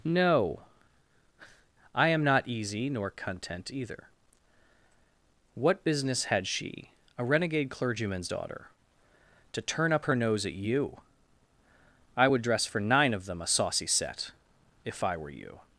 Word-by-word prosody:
"No! 175 +2 +3 1.3
I 160 - +5
am 160 -2 +3
not 135 -2 +4
easy 110 +1 -4
nor 105 -8 -3
content 90 -2 -9
either. 130 -3 -9 1.5
What 165 - +2
business 135 -5 +1
had 95 -1 +1
she, - - -5 0.3
a 125 - -4
renegade 150 +1 +1
clergyman's 110 -9 -4
daughter, - - -8 0.8
to - - -5
turn 160 +1 0
up 155 - +2
her 145 - +2
nose 110 -4 +1
at 95 - -4
you! 110 +9 -2 1.2
I 130 +1 +8
would 135 -2 +4
dress 115 -2 +2
for 110 - -3
nine 130 +4 +5
of 95 -3 -6
them 90 -3 -8
a 85 - -10
saucy - - +3
set! - - +1 0.5
if - - -8
I - - 0
were 75 -2 -11
you." 70 - -16
125 Hz, 140 wpm, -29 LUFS, 100-145 Hz, 1.5 s, I